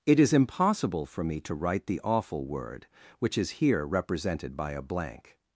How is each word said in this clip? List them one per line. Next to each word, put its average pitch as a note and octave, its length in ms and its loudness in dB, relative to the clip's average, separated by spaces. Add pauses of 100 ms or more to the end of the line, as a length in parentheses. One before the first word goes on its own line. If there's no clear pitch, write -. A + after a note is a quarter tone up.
It D3 120 8
is D3+ 140 6
impossible C3+ 720 2
for - 180 -6
me D#2+ 180 -2
to - 120 -8
write F2 320 -2
the F#2+ 180 -4
awful G#2 420 -2
word, C2 420 -10 (320)
which - 180 0
is G2 240 -2
here G#2+ 240 2
represented D#2+ 720 -4
by D2+ 140 -6
a C#2+ 100 -8
blank. C#2 560 -8 (180)